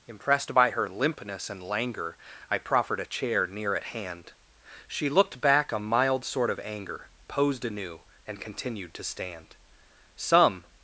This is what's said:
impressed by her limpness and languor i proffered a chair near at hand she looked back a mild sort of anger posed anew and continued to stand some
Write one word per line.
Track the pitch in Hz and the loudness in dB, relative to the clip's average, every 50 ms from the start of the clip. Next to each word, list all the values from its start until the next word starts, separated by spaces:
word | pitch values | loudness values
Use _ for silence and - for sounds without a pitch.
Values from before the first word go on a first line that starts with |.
| _ | _
impressed | - 110 104 - - 139 139 - - 127 | -14 -16 -6 2 2 2 2 2 4 6
by | 127 123 120 | 6 6 6
her | 104 117 107 95 | 4 0 -2 -2
limpness | 92 104 131 156 156 - 101 101 98 92 - - | 0 2 2 2 2 -2 -8 -8 -8 -8 -6 -8
and | 101 95 90 | -8 -8 -4
languor | 92 104 107 123 123 110 98 85 82 82 _ - - - - - - | -4 -2 -2 -2 -2 -4 -4 -6 -8 -8 _ -20 -20 -18 -18 -4 -4
i | 104 | -4
proffered | 98 - - 143 123 117 - 107 95 | -2 0 2 2 2 2 2 -2 -4
a | 90 | -4
chair | - - - 135 120 113 101 92 | -6 -4 -4 -2 2 2 2 2
near | - 95 107 107 104 98 | 0 -2 -4 -2 -2 -2
at | 82 - - - | -2 -4 -6 -8
hand | 113 101 92 87 87 85 - - _ _ _ _ _ _ - - - - | -8 -6 -6 -8 -10 -12 -18 -20 _ _ _ _ _ _ -20 -20 -20 -14
she | - - - 151 139 | -10 -6 -2 -2 2
looked | 143 180 196 - - 127 | 4 4 4 4 0 0
back | - 143 139 147 147 - | 4 4 4 4 4 0
a | 117 | -4
mild | 107 104 107 113 120 131 135 135 127 123 | -4 0 2 2 4 4 4 2 0 -2
sort | - - 135 123 113 | -4 -2 0 0 0
of | 101 98 | 0 -4
anger | - 107 107 104 98 87 82 - - - _ _ - | -4 -8 -8 -8 -8 -8 -10 -10 -12 -18 _ _ -18
posed | - - 143 143 143 135 120 123 | -6 0 2 2 2 2 0 -4
anew | 117 104 104 98 87 82 82 - _ _ _ _ | -4 -4 -4 -6 -8 -10 -12 -16 _ _ _ _
and | - 104 101 | -12 -10 -10
continued | - 107 98 - - 131 117 104 92 87 - | -10 -10 -10 -6 -6 -4 -4 -6 -8 -10 -10
to | - 98 | -10 -8
stand | - - - 95 92 85 82 80 - - _ _ _ - - _ _ _ _ _ _ _ | -8 -6 -6 -8 -8 -8 -12 -16 -18 -20 _ _ _ -20 -20 _ _ _ _ _ _ _
some | - - - 165 175 170 123 95 90 - _ _ _ | -10 0 4 6 6 6 6 4 -2 -14 _ _ _